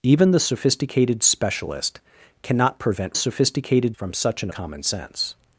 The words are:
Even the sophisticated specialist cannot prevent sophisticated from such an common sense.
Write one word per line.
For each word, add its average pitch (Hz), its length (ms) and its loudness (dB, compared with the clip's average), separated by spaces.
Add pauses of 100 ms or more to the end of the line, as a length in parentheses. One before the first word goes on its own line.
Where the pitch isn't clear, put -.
Even 151 280 6
the 175 80 4
sophisticated 127 800 0
specialist - 760 -2 (420)
cannot 127 380 0
prevent 98 340 -2
sophisticated 123 840 0
from 95 240 -10
such - 280 -2
an 101 60 -4
common 78 340 -10
sense. - 540 -8 (240)